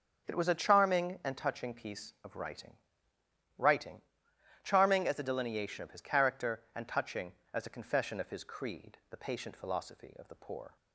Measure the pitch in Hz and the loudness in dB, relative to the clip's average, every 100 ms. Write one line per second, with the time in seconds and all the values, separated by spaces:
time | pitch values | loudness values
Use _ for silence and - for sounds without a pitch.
0 | _ _ - 170 170 170 - 202 196 180 | _ _ -4 0 2 2 6 6 8 2
1 | 175 190 139 131 147 - 123 120 107 101 | 0 -4 -6 -2 -4 -2 -8 -6 -8 -10
2 | - _ - 95 80 82 - - _ _ | -12 _ -16 -8 -8 -8 -16 -20 _ _
3 | _ _ _ _ _ - 131 147 85 90 | _ _ _ _ _ 2 4 4 -2 -14
4 | _ _ _ _ _ - - 190 196 190 | _ _ _ _ _ -16 2 6 6 6
5 | 160 147 135 131 123 107 104 - 87 113 | 2 0 0 0 0 -2 -4 -6 -10 -12
6 | - 143 135 127 120 113 _ - 117 - | 0 4 4 2 -4 -4 _ -10 -2 -2
7 | - 110 90 - _ 113 - - 110 143 | -2 -6 -6 -12 _ -6 -6 -12 -2 0
8 | - 101 90 95 - - 127 85 - - | 0 -6 -4 -6 -8 -8 -8 -8 -14 -20
9 | _ - - 120 110 - 95 90 - 95 | _ -10 -6 -6 -6 -10 -2 -2 -4 -16
10 | - - - - - 82 - _ _ | -18 -16 -16 -16 -10 -10 -10 _ _